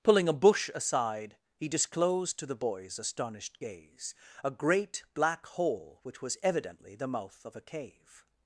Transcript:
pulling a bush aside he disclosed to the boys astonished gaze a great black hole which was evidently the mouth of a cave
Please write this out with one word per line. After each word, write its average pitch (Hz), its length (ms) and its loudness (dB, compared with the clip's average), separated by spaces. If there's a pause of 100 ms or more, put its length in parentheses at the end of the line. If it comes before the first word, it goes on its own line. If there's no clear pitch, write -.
pulling 202 240 6
a 156 60 4
bush 185 400 8
aside 110 640 -2 (180)
he 151 140 -6
disclosed 175 720 0
to 156 80 -10
the 135 100 -6
boys 98 420 -4
astonished 110 600 -8
gaze 85 560 -12 (300)
a 139 80 -2
great 175 520 0 (120)
black 160 320 -2
hole 101 560 -4
which - 180 -12
was 123 220 -6
evidently 104 520 -4
the 135 120 -6
mouth 113 380 -8
of 113 100 -14
a 110 60 -12
cave - 600 -14 (240)